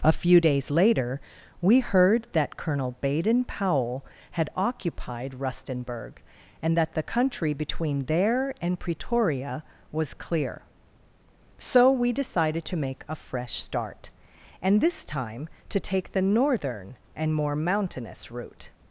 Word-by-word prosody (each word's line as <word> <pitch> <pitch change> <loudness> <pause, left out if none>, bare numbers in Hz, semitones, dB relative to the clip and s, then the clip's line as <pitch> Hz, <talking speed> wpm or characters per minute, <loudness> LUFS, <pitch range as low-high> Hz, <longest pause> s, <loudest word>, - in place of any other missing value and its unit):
A 155 - +8
few 175 +2 +6
days 145 -4 +2
later 145 - +3 0.4
we 210 +9 +7
heard 220 -1 +4
that 155 -4 0
Colonel 135 -5 -3
Baden 170 - +2
Powell 140 - -1 0.3
had 160 -3 -1
occupied 140 - -4
Rustenburg, 125 -3 -6 0.4
and 165 +1 +1
that 160 -1 +1
the 155 - 0
country 235 - 0
between 150 -1 -2
there 230 - +1
and 175 +1 -2
Pretoria 160 - -1 0.3
was 155 -2 -2
clear; 165 -3 -3 0.9
so 250 0 +6
we 245 -2 +2
decided 165 - 0
to 160 -3 -2
make 135 0 -6
a 155 - -4
fresh 125 -5 -5
start, - - -6 0.5
and 195 +3 +4
this 335 0 +1
time 130 0 -5 0.2
to 200 - +1
take 190 -1 -2
the 190 - +2
northern 190 - +1 0.2
and 155 0 0
more 150 -1 0
mountainous 170 - -2
route. 120 0 -10
160 Hz, 135 wpm, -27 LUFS, 140-200 Hz, 0.9 s, A